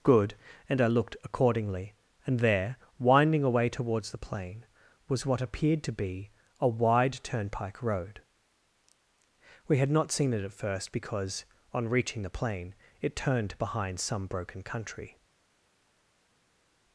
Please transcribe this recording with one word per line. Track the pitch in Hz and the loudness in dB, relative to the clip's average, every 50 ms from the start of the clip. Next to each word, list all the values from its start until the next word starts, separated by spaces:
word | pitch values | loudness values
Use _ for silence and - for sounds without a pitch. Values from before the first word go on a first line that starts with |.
| _ | _
Good | 147 127 110 101 104 - - - - - - - | 8 8 8 6 2 -2 -10 -20 -20 -20 -20 -6
and | - 139 131 | -4 0 2
I | 123 | 2
looked | 113 117 120 110 - - - - | 4 4 2 0 0 -8 -14 -12
accordingly, | - - - 135 120 110 113 107 101 95 90 95 101 _ _ _ _ _ _ _ | -10 0 2 2 2 4 2 -2 -4 -6 -6 -8 -10 _ _ _ _ _ _ _
and | - 131 117 | -2 0 4
there, | 117 113 104 95 92 107 127 _ - _ _ | 4 4 4 4 2 -2 -6 _ -18 _ _
winding | - 123 120 131 143 147 156 160 151 139 | 0 4 6 8 8 8 6 4 2 2
away | 131 120 120 120 120 | 2 2 2 2 0
towards | - - 123 117 113 113 107 - | -2 -4 -4 -2 -2 -2 -4 -6
the | - 110 - | -12 -12 -10
plain, | - - 104 92 90 98 113 120 _ _ _ _ _ _ _ _ - | -8 -8 -8 -8 -10 -12 -14 -18 _ _ _ _ _ _ _ _ -4
was | 139 123 - | -4 -2 0
what | 139 131 120 | -2 -2 -2
appeared | 127 - - - 160 151 160 151 - | -2 -6 -4 0 0 2 2 0 -2
to | - | -6
be | 113 - 107 95 92 92 104 - _ _ _ _ _ _ | -4 -4 -4 -4 -4 -8 -10 -14 _ _ _ _ _ _
a | - 123 | 0 0
wide | 113 110 117 113 117 120 127 135 127 - | 2 2 4 4 4 4 4 2 -2 -6
turnpike | - - - 117 101 101 - - 104 95 - - | -8 -6 -4 -4 -4 -6 -6 -8 -8 -10 -10 -6
road. | 120 113 104 92 85 98 104 - _ _ _ _ _ _ _ _ _ _ _ _ _ _ _ _ _ _ _ _ _ _ _ _ _ - - - _ - | -4 -2 -2 -2 -4 -8 -14 -20 _ _ _ _ _ _ _ _ _ _ _ _ _ _ _ _ _ _ _ _ _ _ _ _ _ -20 -20 -20 _ 2
We | 156 131 | 4 4
had | 139 143 | 4 4
not | 147 156 156 - | 4 2 2 0
seen | - - 147 131 | 0 0 0 0
it | 120 104 98 | 0 -2 -4
at | 98 - | -6 -8
first | - - 104 98 95 - - | -6 -4 -4 -4 -4 -6 -6
because, | - 120 - - 117 101 98 95 92 - - _ _ _ _ _ - | -6 -8 -6 -4 -4 -4 -4 -4 -6 -10 -12 _ _ _ _ _ -4
on | 127 117 110 | -4 -2 2
reaching | 123 127 120 - - 113 | 0 0 0 0 -6 -6
the | 101 87 | -8 -8
plain, | - - 135 117 104 92 87 90 - _ - _ _ _ | -6 -4 -4 -4 -4 -6 -8 -12 -14 _ -20 _ _ _
it | - 147 - | -6 -6 -4
turned | - - 147 131 120 107 95 - - | -2 0 0 0 2 0 -4 -4 -6
behind | 110 98 - 113 98 95 92 90 | -6 -4 -2 -4 -4 -4 -4 -6
some | - - 117 101 95 | -4 -4 -4 -4 -4
broken | 92 - 92 87 - - 95 | -6 -6 -6 -6 -8 -12 -14
country. | 90 - - 117 107 - - - 76 - - _ _ _ _ _ _ _ _ _ _ _ _ _ _ _ _ _ _ _ _ _ _ _ _ _ _ _ _ _ _ _ _ _ _ _ | -12 -10 -10 -8 -10 -10 -12 -12 -14 -14 -18 _ _ _ _ _ _ _ _ _ _ _ _ _ _ _ _ _ _ _ _ _ _ _ _ _ _ _ _ _ _ _ _ _ _ _